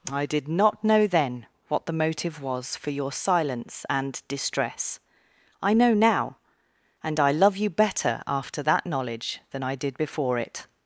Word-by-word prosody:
I 140 +1 -1
did 150 -1 -2
not 210 +6 +3
know 215 -1 +6
then 140 - 0 0.2
what 150 - -1
the 165 - -4
motive 160 0 -2
was 130 -1 -4
for - - -7
your 140 -1 -3
silence 150 -8 -1
and 135 -1 -2
distress. 140 0 -2 0.6
I 200 +2 +3
know 235 0 +6
now, 225 +2 +3 0.7
and 155 -1 -1
I 140 -1 +5
love 195 +6 +5
you 210 0 0
better 190 - +1
after 140 +1 -3
that 155 +4 +2
knowledge 125 -7 -4
than 135 - -7
I 130 +1 -2
did 135 0 -5
before 140 -5 -1
it." 120 - -6
150 Hz, 165 wpm, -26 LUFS, 135-180 Hz, 0.7 s, know